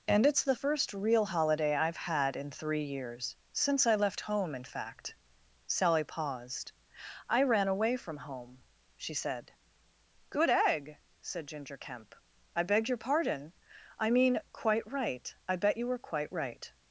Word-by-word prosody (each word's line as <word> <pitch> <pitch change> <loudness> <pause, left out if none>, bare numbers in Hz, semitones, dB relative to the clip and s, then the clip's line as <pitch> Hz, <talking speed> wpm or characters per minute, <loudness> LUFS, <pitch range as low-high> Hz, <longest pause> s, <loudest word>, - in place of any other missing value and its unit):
And 210 +4 +6
it's 285 0 +6
the 265 -1 +2
first 280 -1 0
real 215 +2 +3
holiday 155 -5 +2
I've 160 +3 +1
had 140 -5 0
in 140 0 -7
three 155 +1 -2
years 125 -4 -5 0.2
since 280 -3 +3
I 225 - +6
left 205 -2 +1
home, 200 -8 -2
in 125 0 -8
fact." - - -8 0.5
Sally 165 -4 +3
paused. 135 -6 -5 0.6
"I 260 +3 +5
ran 215 -6 +4
away 220 +6 +2
from 160 -11 -9
home," 125 -3 -11 0.3
she - - -7
said. - - -4 0.8
"Good - - +3
egg!" 150 0 +2 0.2
said 165 -5 -6
Ginger 140 -1 -10
Kemp. 120 -5 -11 0.4
"I 170 - +3
beg 210 +6 +2
your 250 -2 0
pardon?" 220 - -1 0.4
"I 220 +1 +1
mean, 250 +1 +5
quite 220 0 +1
right. 250 - -4
I 185 - +2
bet 205 +5 +2
you 240 - -2
were 250 -7 -4
quite 150 -1 -2
right." 150 -9 -5
170 Hz, 160 wpm, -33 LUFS, 145-225 Hz, 0.8 s, And